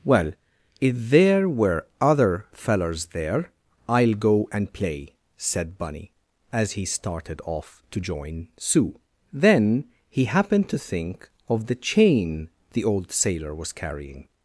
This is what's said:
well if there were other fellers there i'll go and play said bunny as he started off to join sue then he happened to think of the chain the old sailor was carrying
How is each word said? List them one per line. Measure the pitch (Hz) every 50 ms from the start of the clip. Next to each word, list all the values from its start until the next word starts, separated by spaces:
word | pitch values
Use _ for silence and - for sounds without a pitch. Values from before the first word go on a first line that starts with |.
| _
well | 131 131 104 82 78 - _ _ _ _ _ _ _ _ _
if | 135 131 120
there | 120 113 117 135 160 190 196 196 196 196
were | 185 147 113 107 95 85 78 - _ _ _
other | 131 143 156 139 123 98 85 95 - _ -
fellers | - - - 107 98 87 82 82 82 82
there | - - 87 80 76 98 147 175 - _ _ _ _ _ _ _
i'll | - 117 123 123 117 110
go | 104 110 107 107 104 104 -
and | - 104 101 - -
play | - 101 87 76 71 71 - _ _ _ _ _
said | _ - - - 95 85 82 92 _
bunny | 87 78 76 78 - - _ _ _ _ _ _ _ _
as | - 117 110 101
he | - 104 92
started | - - - - 101 87 80 - - 80 - -
off | 82 82 76 - - - _ _ _
to | - 101
join | 90 95 82 73 73 76 80 82 82 _ _ _
sue | - - - 165 110 76 - _ _ _ _ _ _ _
then | - 139 160 214 208 131 104 104 113 131 - _ _ _ _ _
he | _ 135 131
happened | 104 113 190 202 - 208 202 196 -
to | - 147
think | - - 101 85 82 87 - - - _ _ _ _ -
of | 117 113 110
the | 113 123
chain | - - - - 208 220 202 151 113 90 80 78 78 78 - _ _ _ _
the | - 120 98
old | 113 104 98 90 -
sailor | - - - 107 90 80 78 73 76
was | 80 80 -
carrying | - - - 76 73 73 73 69 67 69 71 _ _ _